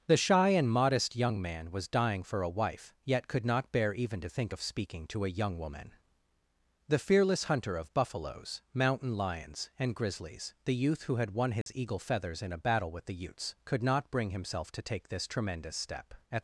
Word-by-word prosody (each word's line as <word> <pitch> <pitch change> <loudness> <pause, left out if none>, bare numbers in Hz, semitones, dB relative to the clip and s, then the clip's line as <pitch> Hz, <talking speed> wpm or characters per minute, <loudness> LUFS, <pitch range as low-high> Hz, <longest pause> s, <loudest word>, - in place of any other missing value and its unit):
The 160 - +9
shy 190 +2 +7
and 175 -10 +5
modest 125 +2 +4
young 120 -4 +1
man 85 -2 -6
was 95 -1 -5
dying 105 -3 +2
for 100 +1 -3
a 90 - 0
wife, 85 - -3
yet 130 -3 +2
could - - -1
not 120 +2 +1
bear 110 -4 +3
even 115 -2 -3
to 90 - -7
think 115 -4 -3
of 95 - -7
speaking 90 -6 -5
to 105 0 -2
a 95 - -3
young 100 -5 -1
woman! 75 -3 -9 1.0
The 150 -1 +4
fearless 195 0 +6
hunter 125 - 0
of 80 -2 -7
buffaloes, - - -2
mountain 130 -3 +2
lions, 80 -6 -4
and 130 -4 0
grizzlies, 105 -6 -5
the 130 - +3
youth 145 +5 +1
who 135 -4 0
had 115 -4 -1
won 125 +1 +2
his 115 0 -4
eagle 125 -2 -3
feathers 95 - -3
in 95 -4 -5
a - - -6
battle 110 -3 +2
with 85 -1 -11
the 100 - -6
Utes, 90 -2 -7
could 120 - -1
not 135 +2 +3
bring 115 -7 -1
himself 95 -2 -5
to - - -7
take - - -6
this - - -3
tremendous 80 -5 -4
step. - - -5 0.2
At - - -1
110 Hz, 210 wpm, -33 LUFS, 90-130 Hz, 1.0 s, The